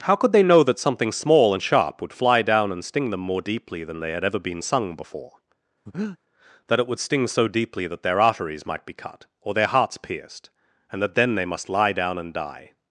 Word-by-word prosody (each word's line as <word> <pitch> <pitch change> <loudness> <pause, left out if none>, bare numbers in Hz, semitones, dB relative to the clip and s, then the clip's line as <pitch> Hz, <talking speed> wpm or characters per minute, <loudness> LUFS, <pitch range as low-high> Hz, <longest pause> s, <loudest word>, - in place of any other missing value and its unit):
How 190 - +4
could 250 +4 +1
they 210 -3 +7
know 170 -3 +8
that 125 -3 0
something 120 -5 -1
small 150 -9 +5
and 95 - -1
sharp - - +1
would - - -9
fly 125 -2 +3
down 110 -3 +2
and 90 0 -10
sting 140 - -3
them 95 -2 -6
more 95 0 -4
deeply 105 -6 -7
than 80 0 -11
they 80 0 -5
had 85 +1 -4
ever 110 - -1
been 90 -2 -7
sung - - -2
before, - - -14 1.3
that 115 - +1
it 125 - 0
would 120 -1 -5
sting 135 -5 -1
so 115 - +1
deeply 115 -4 -3
that 85 0 -10
their 90 - 0
arteries 80 -10 +1
might - - -7
be - - -15
cut, - - -16 0.2
or - - -6
their - - +3
hearts - - +1
pierced - - -12 0.4
and 100 - -8
that 105 - -2
then 120 -2 +3
they 90 -2 -1
must 85 -1 -8
lie 100 +1 +2
down 90 -1 -3
and 85 -1 -10
die? - - -9
105 Hz, 230 wpm, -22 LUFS, 90-125 Hz, 1.3 s, know